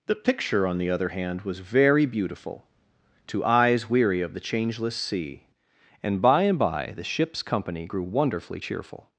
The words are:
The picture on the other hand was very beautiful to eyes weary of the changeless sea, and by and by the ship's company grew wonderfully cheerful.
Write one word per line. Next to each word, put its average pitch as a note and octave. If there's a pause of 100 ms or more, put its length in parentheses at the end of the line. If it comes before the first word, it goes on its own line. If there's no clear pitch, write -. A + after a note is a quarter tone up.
The G#3
picture G#3
on F2+
the F2
other F2+
hand F2+
was F#2+
very C#3
beautiful G2+ (600)
to -
eyes A#2+
weary G#2+
of F2
the F#2
changeless A2+
sea, D2+ (580)
and G2+
by C#3
and G3
by D#2+
the F2+
ship's -
company F2
grew F#2
wonderfully F#2
cheerful. -